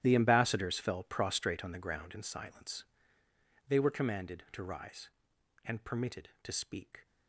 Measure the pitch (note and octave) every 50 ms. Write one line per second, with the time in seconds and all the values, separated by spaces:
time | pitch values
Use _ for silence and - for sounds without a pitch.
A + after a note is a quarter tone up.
0 | - B2+ B2+ A#2+ A#2 A2+ A#2 A#2+ B2 - - G2 G2 F2+ F2+ - - - F#2 F2+
1 | F#2 _ - - G#2 F#2+ - - - G2 E2+ - - F2+ F2 F2+ F2+ F2+ D#2+ D2+
2 | D#2 E2+ - - - - - - A2 - - - - - - - - _ _ _
3 | _ _ _ _ _ _ _ _ _ _ _ _ _ - C#3 C#3 C#3 D3 C#3+ -
4 | C#3 A#2+ G#2 G2 F#2 F2 F2+ E2+ - - - - F#2+ F2+ F2 D2 D2 - - -
5 | - - _ _ _ _ _ _ _ _ _ _ _ - A#2 A2 _ - B2 A#2
6 | B2 B2 - - - - _ _ _ - G#2 - - _ - G2 - _ - -
7 | _ _ _ _ _